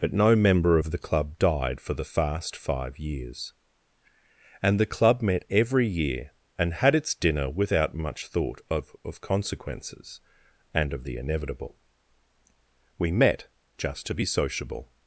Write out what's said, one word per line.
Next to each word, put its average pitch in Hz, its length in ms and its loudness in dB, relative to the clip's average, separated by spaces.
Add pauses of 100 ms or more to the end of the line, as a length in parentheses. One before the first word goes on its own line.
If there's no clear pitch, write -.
But 78 120 -2
no 107 220 4
member 90 440 6
of 78 140 0
the 76 120 -4
club 76 360 -2
died 67 420 0
for - 120 -6
the - 160 -6
fast 78 460 -2
five 65 420 -4
years, 69 540 -8 (1120)
and 101 160 4
the 107 60 4
club 120 360 2
met 98 300 0
every 120 360 4
year 73 440 -2 (260)
and 85 160 0
had 135 220 4
its - 220 -2
dinner 76 340 2
without 78 460 0
much 78 320 -6
thought 69 320 -2 (100)
of, 78 240 -4 (100)
of - 160 -10
consequences, - 1000 -6 (520)
and 76 200 0
of 65 100 -6
the 64 140 -8
inevitable. 67 580 -6 (1200)
We 85 120 0
met 98 380 2 (280)
just - 300 -6
to - 80 -4
be 78 100 -2
sociable." 64 640 -4 (180)